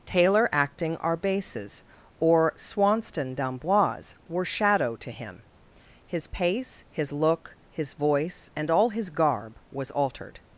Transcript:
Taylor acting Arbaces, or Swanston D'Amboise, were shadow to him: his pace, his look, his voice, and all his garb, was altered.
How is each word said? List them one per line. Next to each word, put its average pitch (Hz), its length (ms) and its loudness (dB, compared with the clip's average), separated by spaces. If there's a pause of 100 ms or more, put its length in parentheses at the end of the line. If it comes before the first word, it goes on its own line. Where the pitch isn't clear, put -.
Taylor 196 460 4
acting 156 460 0
Arbaces, 165 840 -2 (360)
or 160 360 4
Swanston 202 800 0
D'Amboise, 135 800 0 (120)
were 175 180 -2
shadow 180 520 2
to - 140 -8
him: 104 340 -12 (600)
his 165 220 -4
pace, 196 640 -2
his 147 220 -4
look, 156 460 0 (120)
his 151 240 -4
voice, 147 640 0
and 156 140 -4
all 202 180 4
his 208 220 -4
garb, 120 480 0 (120)
was 135 200 -4
altered. - 500 -4 (160)